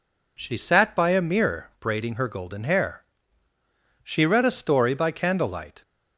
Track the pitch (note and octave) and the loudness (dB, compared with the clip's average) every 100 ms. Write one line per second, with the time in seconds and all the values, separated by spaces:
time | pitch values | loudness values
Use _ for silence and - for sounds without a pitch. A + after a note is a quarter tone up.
0 | _ _ _ - - A2+ - F3 G#3+ - | _ _ _ -16 -8 -6 2 4 4 2
1 | E3+ F#3+ E3 G3 G#2 E2 - _ A2+ G#2+ | 2 2 0 0 0 -2 -12 _ -4 -4
2 | A#2 A2 B2+ G2+ F2+ G2+ A#2+ F#3+ G2+ - | -4 -4 -4 -6 -10 -8 -2 0 0 -8
3 | _ _ _ _ _ _ _ _ _ _ | _ _ _ _ _ _ _ _ _ _
4 | - - D#3 A3 B3 - - C#3 A#2+ C3+ | -6 0 4 4 2 -2 0 2 2 0
5 | E3 D#3 F3 F#3+ A#2+ F2+ D#2 - _ _ | -2 -2 -2 0 -2 -4 -12 -20 _ _
6 | _ | _